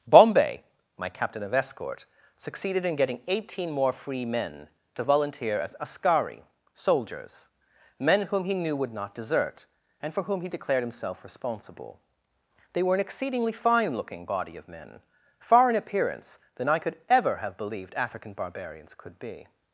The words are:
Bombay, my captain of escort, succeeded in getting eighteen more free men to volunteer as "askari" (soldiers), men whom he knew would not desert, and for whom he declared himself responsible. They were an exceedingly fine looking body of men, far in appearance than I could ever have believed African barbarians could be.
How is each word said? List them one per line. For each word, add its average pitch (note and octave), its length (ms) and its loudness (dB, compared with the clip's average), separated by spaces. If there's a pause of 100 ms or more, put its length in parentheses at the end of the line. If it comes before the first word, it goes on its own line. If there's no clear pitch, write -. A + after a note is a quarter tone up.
Bombay, D3+ 560 10 (340)
my F#2 120 -6
captain A2 340 -6
of G2+ 100 -4
escort, B2 520 -4 (300)
succeeded F#3 500 -4
in E3+ 100 -2
getting C#3+ 320 0
eighteen F#3 420 -4
more C3+ 240 0
free B2+ 320 -6
men F2+ 460 -4 (260)
to A#2+ 80 -6
volunteer C#3 560 0
as - 220 -6
"askari" A#2+ 640 0 (300)
(soldiers), F#2 760 -4 (500)
men F3 240 2
whom F#3+ 220 -2
he G3 80 -2
knew D#3+ 240 -2
would B2 160 -4
not G2+ 200 -8
desert, A#2 520 -2 (360)
and D#3 120 -6
for F#3 100 -2
whom G3 160 -4
he F3 80 -8
declared C3+ 360 -2
himself A2+ 380 -8
responsible. F#2 760 -10 (720)
They F3 100 -2
were F#3 140 2
an G3 60 0
exceedingly A#3 500 -2
fine A3+ 420 2
looking F#2 320 -8
body F2+ 300 -4
of D#2+ 140 -14
men, D2+ 320 -16 (360)
far B3 320 6
in A#3 60 0
appearance C3+ 640 -4 (160)
than C3 140 -2
I D#3+ 100 2
could - 160 -6 (140)
ever F3+ 280 4
have G2 200 -8
believed G#2 380 -8
African A2+ 360 -6
barbarians F2 640 -10
could - 260 -20
be. F2+ 280 -12 (260)